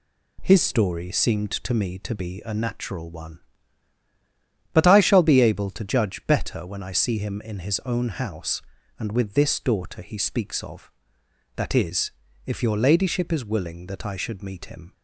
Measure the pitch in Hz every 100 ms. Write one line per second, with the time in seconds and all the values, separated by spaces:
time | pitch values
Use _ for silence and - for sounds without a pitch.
0 | _ _ _ - - 190 - - 98 85
1 | 90 - - 107 104 - - 117 95 95
2 | - 110 90 92 - 107 113 - - 90
3 | 85 82 80 78 _ _ _ _ _ _
4 | _ _ _ _ _ _ _ 160 180 202
5 | - 196 160 131 117 104 98 - 104 131
6 | 104 - - 151 - 82 87 98 95 92
7 | - 107 104 101 107 104 92 - - 120
8 | 123 - 120 80 - - - _ _ _
9 | 110 113 107 143 143 - - 104 92 -
10 | - 104 - 123 98 - 82 85 - _
11 | _ _ _ _ _ - 104 131 87 85
12 | - _ _ _ - - 117 107 123 165
13 | 185 - 175 160 107 107 85 85 90 98
14 | 104 98 - 98 98 95 - 82 87 _